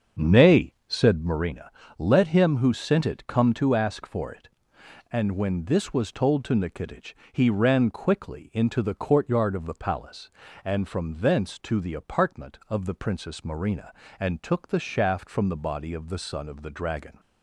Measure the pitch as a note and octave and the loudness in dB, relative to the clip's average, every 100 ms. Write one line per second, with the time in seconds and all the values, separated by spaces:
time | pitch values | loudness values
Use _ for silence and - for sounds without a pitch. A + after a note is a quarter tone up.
0 | _ - D#2 G#2 E3+ D3 - _ _ - | _ -2 6 8 10 8 4 _ _ 4
1 | B2 E2+ E2 D#2+ E2+ - - _ - - | 4 4 -2 -2 -2 -6 -16 _ -20 -6
2 | D#2+ D3 F3 F3 F3 C#3 B2+ A2+ - D#3 | 4 4 4 4 4 4 2 0 0 0
3 | D#3 - - B2 A#2+ A2+ C#3 A#2 A2 - | 0 -6 -2 2 2 2 2 2 0 -6
4 | - F#2 D#2 - _ _ _ _ - - | -10 -8 -8 -12 _ _ _ _ -20 -20
5 | _ A#2+ G#2 F#2 G2+ F2+ E2 F3 - C#3 | _ -4 -2 -2 -2 -2 0 -2 0 -4
6 | G#2+ - C3 D3 - A#2 F2 - E2 - | -4 -2 0 0 0 -2 -2 -6 -10 -10
7 | - - - - B2 G2+ A#2+ C3 A#2 - | -20 -20 -10 0 2 4 4 4 2 0
8 | - G3+ - B1+ - A2 A#2 - G#2 F#2+ | -2 -2 -4 -16 -8 -2 0 0 -2 -4
9 | - D3 - A#2+ G#2+ F#2+ E2 - - D2 | 2 2 2 0 0 -2 -6 -6 -6 -6
10 | - - - _ - - F#2+ G2+ F#2 G2 | -8 -20 -20 _ -20 -12 -4 -2 -2 -4
11 | E2 D#2 A#2+ E3+ F#2+ - - G#2+ F2 D#2 | -6 -2 0 0 -2 -10 -4 -2 -2 -8
12 | - - F#3 - C2+ - _ G#2+ F#2 F2+ | -6 -2 -2 -4 -18 -20 _ -6 -4 -6
13 | - F#2 - - E2+ D#2 G2+ F#2+ - - | -6 -6 -8 -10 -10 -6 -4 -6 -10 -20
14 | - - F#2+ E2+ - F3 - F#3 - - | -20 -6 -4 -4 -4 -6 -2 -6 -4 -2
15 | G2 F#2 - - G2 D#2+ D#2 D2 D#2+ E2 | 0 -2 -4 -2 -2 -2 -6 -6 -6 -8
16 | D#2+ F2+ - D2 D2+ C#2+ D2+ C#2+ E2+ D#2 | -8 -10 -8 -10 -10 -12 -14 -8 -6 -6
17 | - - _ _ | -10 -20 _ _